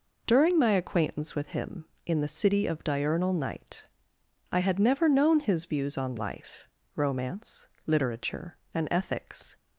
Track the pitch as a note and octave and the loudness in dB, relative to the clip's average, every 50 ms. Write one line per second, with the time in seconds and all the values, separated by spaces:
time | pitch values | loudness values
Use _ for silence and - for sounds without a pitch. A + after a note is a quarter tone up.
0 | _ _ _ _ _ - A3+ C4 D4+ F4 F#4 E4 B3+ A3 G#3 F#3 F3+ - - E3+ | _ _ _ _ _ 2 4 4 6 6 4 4 4 4 2 2 0 0 0 2
1 | D#3+ - - - E3+ - - D3 D3 - - C#3+ F#2 - - D#3 D#3 _ _ - | 2 2 -2 -6 -6 -4 -4 -6 -6 -4 -4 -4 -4 -4 -8 -12 -14 _ _ -14
2 | _ - E3 D#3 D3 C#3+ - - - G3 G3+ G3+ G3+ - D#3+ - - D3+ C#3+ C#3+ | _ -2 0 0 0 -2 -2 2 2 2 2 2 0 -2 -4 -4 -2 -2 -2 0
3 | C#3+ D3 D#3+ E3+ F3+ F#3 F#3 E3 C#3 A2+ D#2+ - _ _ - - - _ _ _ | 0 0 0 0 0 0 0 0 -2 -4 -6 -8 _ _ -20 -20 -20 _ _ _
4 | _ _ _ _ _ _ _ _ _ _ - F3+ F3+ F#3+ F3+ F#3+ G3+ A#3 C4+ - | _ _ _ _ _ _ _ _ _ _ -2 0 0 0 0 2 2 2 2 2
5 | E4+ D#4 C#4 C4+ C#4+ D#4+ E4 D4+ - - F#3 D#3+ - _ D3+ C#3+ C#3 C#3+ - C#3+ | 2 4 4 4 4 4 4 4 4 2 0 0 0 _ -2 -2 -2 -2 -2 -4
6 | C3 B2+ B2+ A2 A2 F#2 - - - - - - - _ _ _ _ _ _ - | -4 -4 -4 -4 -4 -6 -6 -8 -14 -18 -20 -20 -20 _ _ _ _ _ _ -2
7 | D3 C#3 C3+ C3 B2+ B2+ D#3 G#3+ - - - - - _ _ _ _ - D#3 D3+ | -2 0 0 -2 -2 -4 -6 -8 -10 -14 -16 -16 -18 _ _ _ _ 0 2 2
8 | C#3 B2 A2+ A#2 - - - - - E3+ - _ _ _ - D#3+ D#3+ - - F3+ | 2 0 -2 -4 -6 -8 -8 -8 -10 -12 -16 _ _ _ -4 -4 -2 0 0 -2
9 | - - - - _ _ - - - - - _ _ _ _ | 0 -2 -6 -6 _ _ -14 -14 -14 -14 -16 _ _ _ _